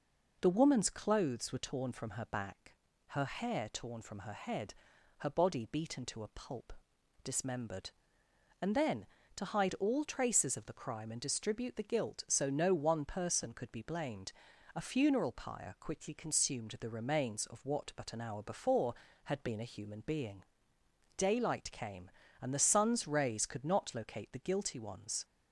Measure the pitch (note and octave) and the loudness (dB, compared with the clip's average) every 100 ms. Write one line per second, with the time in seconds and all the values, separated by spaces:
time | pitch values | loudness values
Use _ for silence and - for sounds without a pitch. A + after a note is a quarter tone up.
0 | _ _ _ _ F#3 F#3 C#4+ C4 - - | _ _ _ _ 4 8 8 8 4 -2
1 | - G#3+ D#3 A#2 - B2+ - C3+ B2+ - | 2 2 2 -2 -4 -6 -4 -2 -4 -4
2 | A2+ G#2 A2 G#2+ G2 - - _ _ _ | -6 -6 -4 -4 -4 -10 -20 _ _ _
3 | _ C#3+ C#3 - A#3+ F#3 G#2+ - A#2+ A#2 | _ -2 -2 -2 -2 -2 -4 -8 -8 -10
4 | - G#2 G#2 G2+ - G3 G#2+ - - _ | -10 -10 -10 -10 -6 -4 -6 -12 -20 _
5 | _ _ D3 - F#3 D3+ A2 D3+ E3 - | _ _ -2 6 6 4 -2 -4 -4 -6
6 | B2 A#2 G#2+ - - A#2+ - - _ _ | -6 -6 -10 -10 -10 -10 -10 -16 _ _
7 | _ _ - - C3 B2 A2+ F#2+ - _ | _ _ -4 -4 -2 -4 -4 -8 -10 _
8 | _ _ _ _ _ _ F#3 A3 D#4 B2+ | _ _ _ _ _ _ 0 4 2 0
9 | G2 - _ - F#3 G#3+ F#3+ F#3+ G3 C4+ | -6 -20 _ -8 0 2 2 2 2 2
10 | D4+ - B3+ G3+ C#3 B2 - - - A2 | -2 0 4 4 2 -2 -6 -10 -6 -6
11 | A2 A#2 C#3 - - A3 B3 - G#3 A#3 | -6 -6 -2 -2 0 -2 -4 -4 0 0
12 | C#3 - - - C#3 C#3 F3+ F3 D3 D#3+ | 0 -6 0 2 4 4 4 6 4 2
13 | C#3+ - F3 - A#2 - - A#2 A2 E3 | 0 -2 0 0 -2 -10 -8 -8 -6 -4
14 | C#3+ G2+ F#2+ - - - - E3 - B3 | -4 -6 -10 -14 -20 -20 -10 -8 -2 4
15 | D4 C4+ D3 - - A2 F#2 - - D#3 | 6 6 2 -2 -8 -8 -10 -10 -8 -8
16 | - D3 D#3 - - C3 A2 - A#2 A2+ | -8 -8 0 2 2 -2 -6 -8 -6 -4
17 | A#2+ D#3 B2+ G#2 - A2 C3 C#3+ - - | 0 2 0 -2 -8 -8 -2 -2 -4 -12
18 | - A2+ A#2 G#2 G#2+ G#2+ - B3+ B2+ - | -10 -6 -6 -6 -8 -2 2 4 2 -4
19 | - - - - B2+ G#2 A#2 - G#2 G#2 | -18 -18 -6 -4 -2 -4 -6 -8 -10 -8
20 | B2+ D#3 A2+ G2 - _ _ _ _ _ | -4 -2 -4 -8 -18 _ _ _ _ _
21 | _ - F#3+ A#3+ G#3+ B2+ - - G#2+ F#2+ | _ 0 2 4 2 0 -4 -6 -6 -6
22 | F2+ - - - B2 C#3 - G#3 G#3+ A#3 | -14 -20 -20 -8 -4 2 6 6 6 2
23 | D#3+ D3 C3+ A2 - B2+ C#3+ G3 - B2 | 2 2 2 0 -2 -2 2 2 2 -8
24 | G#2+ A2 - B2+ - F#3+ G3 B2+ G#2+ G2 | -6 -8 -8 -6 -2 0 -2 -6 -10 -10
25 | G2+ - - _ _ | -4 -6 -6 _ _